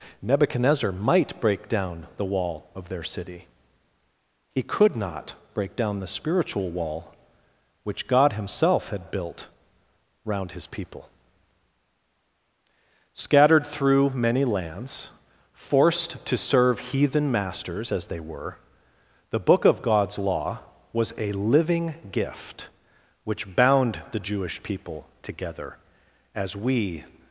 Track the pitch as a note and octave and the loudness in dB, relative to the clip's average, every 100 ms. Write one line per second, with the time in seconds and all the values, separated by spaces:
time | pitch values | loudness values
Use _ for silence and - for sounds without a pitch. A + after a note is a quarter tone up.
0 | - - A#2+ C#3+ D3+ B2 B2+ D3 G#2 F#2 | -20 -10 0 2 2 2 2 2 0 0
1 | A2 F3 D3+ - A2 G2+ - G#2+ F#2 E2+ | 2 2 0 0 0 0 -2 -2 -2 -6
2 | D#2+ - G2 F#2+ F2+ D#2 - F#2+ F2 F#2 | -12 -6 -2 0 -2 -6 -12 -14 -8 -8
3 | D#2+ - F2 F2 - _ _ _ _ _ | -6 -8 -8 -12 -18 _ _ _ _ _
4 | _ _ _ _ _ C3+ - - G#3 B2+ | _ _ _ _ _ -6 -4 2 4 4
5 | F#2+ D2+ - - _ - F#2+ - A2 G2+ | -6 -6 -12 -18 _ -4 -4 -2 -2 -2
6 | F#2+ - D3+ F3+ - G#2+ F#2 F2 E2 D#2 | -6 -6 -2 -2 0 -2 -4 -4 -4 -6
7 | F2 - _ _ _ _ _ _ G#2+ G2 | -10 -20 _ _ _ _ _ _ -6 -6
8 | - B2+ C#3+ G#2 G2 - E3 C#3+ - G2 | 2 4 4 2 -6 0 2 2 -2 -8
9 | F2+ G2 E2+ - - _ _ _ _ _ | -6 -6 -6 -10 -18 _ _ _ _ _
10 | _ _ G#2+ G2+ F#2 F2+ - - F2+ - | _ _ -4 -4 -4 -8 -10 -10 -10 -12
11 | - _ _ _ _ _ _ _ _ _ | -18 _ _ _ _ _ _ _ _ _
12 | _ _ _ _ _ _ _ _ _ _ | _ _ _ _ _ _ _ _ _ _
13 | _ - - C#3+ D3+ D#3 - - C#3 C#3 | _ -12 4 6 8 6 4 0 4 4
14 | C#3 B2+ A#2 B2 C3+ G2+ E2 E2+ B2+ - | 4 2 0 2 2 0 -2 -8 -8 -10
15 | - - _ _ _ _ - C#3 E3 D#3+ | -10 -16 _ _ _ _ 2 4 6 4
16 | - - - A#2+ - C3 B2+ A#2 - C3+ | -4 -6 -4 -2 2 4 4 2 -4 0
17 | C#3 D3 D3 A#2 F#2+ - - F2 A2+ F#2+ | 2 2 2 0 -2 -6 -8 -6 -2 -4
18 | - E2+ D#2+ D2 E2 - _ _ _ _ | -4 -8 -8 -8 -10 -12 _ _ _ _
19 | _ _ _ A2 F#2 F#3 F#3 B2 A#2+ A2 | _ _ _ 0 4 6 6 4 2 2
20 | G2+ - G2 E2 D2+ A2+ - _ _ A2+ | 2 -2 -2 0 -2 -6 -14 _ _ -2
21 | A2+ - G#2 G2 G#2 C#3 D#3+ E3 E3+ C#3 | -2 -2 -4 -2 2 2 2 -2 -2 -8
22 | G2+ A2 F2 - - - - _ _ _ | -6 -4 -4 -6 -16 -16 -18 _ _ _
23 | _ _ - G#2 G2 F#2 B2+ C#3 B2 - | _ _ -6 -6 -2 2 4 4 2 -4
24 | - G#2+ F#2+ G2+ F2+ - - F#2+ - D#2 | -6 -6 -4 -4 -4 -8 -6 -6 -6 -10
25 | - _ - F2 F2 D#2+ C#2+ - _ _ | -12 _ -14 -8 -8 -8 -12 -12 _ _
26 | _ _ _ G#2+ G2 G2+ A#2 B2+ G2+ D#2+ | _ _ _ -6 -6 -4 -2 0 -2 -6
27 | - - _ | -12 -20 _